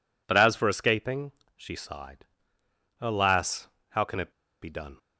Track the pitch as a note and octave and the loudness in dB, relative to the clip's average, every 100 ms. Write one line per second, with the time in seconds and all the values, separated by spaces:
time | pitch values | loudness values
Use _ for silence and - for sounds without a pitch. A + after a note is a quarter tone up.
0 | _ _ _ F#2+ A2+ G#2+ A2 F#2+ A#2+ A2 | _ _ _ 6 6 4 -2 0 0 0
1 | - C3+ C#3+ _ _ _ - D#2 - D2 | -2 -8 -10 _ _ _ -14 -14 -12 -14
2 | C#2 D2 _ _ _ _ _ _ _ _ | -16 -20 _ _ _ _ _ _ _ _
3 | A#2 G#2 G2 F#2 F2 - - _ _ A2 | -6 2 4 4 0 -10 -14 _ _ -4
4 | G#2 G2 - _ _ _ E2 D#2+ D2 C#2 | -4 -4 -8 _ _ _ -14 -12 -14 -18
5 | _ | _